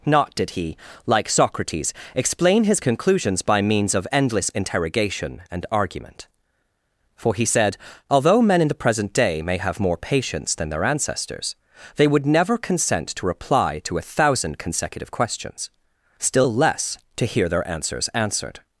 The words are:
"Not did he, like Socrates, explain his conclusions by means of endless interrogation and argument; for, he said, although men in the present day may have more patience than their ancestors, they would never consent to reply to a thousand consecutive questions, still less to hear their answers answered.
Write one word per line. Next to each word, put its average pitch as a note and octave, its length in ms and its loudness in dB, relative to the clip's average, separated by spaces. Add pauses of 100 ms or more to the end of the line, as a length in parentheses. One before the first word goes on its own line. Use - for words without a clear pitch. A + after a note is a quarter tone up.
"Not D3 300 2
did F#2+ 180 -2
he, E2 260 -6 (280)
like A2 240 2
Socrates, G2+ 640 0 (220)
explain F3+ 480 2
his G#3 160 2
conclusions A#2+ 640 0
by G#2 180 2
means G#2 320 2
of F#2+ 180 -2
endless B2 380 0
interrogation F#2 1000 -4
and F2 200 -6
argument; - 560 -4 (880)
for, A2 200 0
he A#2 100 0
said, G#2+ 320 2 (320)
although D#3 320 4
men F#3+ 200 4
in D#3 60 4
the C#3+ 80 -2
present A2 380 0
day F2 300 2
may F2+ 140 0
have F#2+ 220 -4
more F2+ 180 2
patience - 580 -2
than D#2+ 140 -4
their D#2 140 -2
ancestors, - 720 -4 (420)
they D3 100 6
would C#3+ 180 2
never F3 320 2
consent A#2+ 520 -2
to - 180 -4
reply F2 560 0
to E2+ 160 -4
a - 80 -8
thousand B2+ 500 0
consecutive - 540 -8
questions, - 580 -6 (480)
still - 340 2
less B2+ 460 0 (180)
to C3 100 0
hear G#2 220 0
their E2+ 200 0
answers - 480 -6
answered. G#2+ 460 -4 (200)